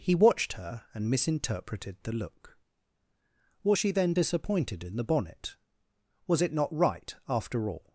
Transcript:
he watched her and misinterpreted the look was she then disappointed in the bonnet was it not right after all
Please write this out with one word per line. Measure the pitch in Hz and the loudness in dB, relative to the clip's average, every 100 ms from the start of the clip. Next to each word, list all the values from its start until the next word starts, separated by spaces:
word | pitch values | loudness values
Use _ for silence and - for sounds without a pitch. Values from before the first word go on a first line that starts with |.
he | - | 2
watched | 175 214 - - | 6 6 6 -4
her | - 87 117 - | -6 -8 -10 -10
and | 110 107 | -4 0
misinterpreted | 127 - 156 - 95 - 107 - 90 | 0 0 0 0 -4 -4 -8 -8 -10
the | - | -6
look | 113 87 _ - _ _ _ _ _ _ _ _ _ _ _ | -4 -6 _ -20 _ _ _ _ _ _ _ _ _ _ _
was | 202 | 0
she | 208 202 | 2 2
then | 190 180 | 2 2
disappointed | 175 165 170 - 202 - 87 | 2 0 -2 0 -2 -2 -6
in | 90 107 | -6 -6
the | 113 | 0
bonnet | 156 85 - - - _ _ _ _ _ _ - | 0 0 -8 -14 -14 _ _ _ _ _ _ -2
was | 160 | 0
it | 170 | 2
not | 156 147 | 0 -2
right | 156 160 85 - - - | 2 0 0 -14 -18 -2
after | 120 - 120 107 | -2 -2 -2 -2
all | 82 _ | -6 _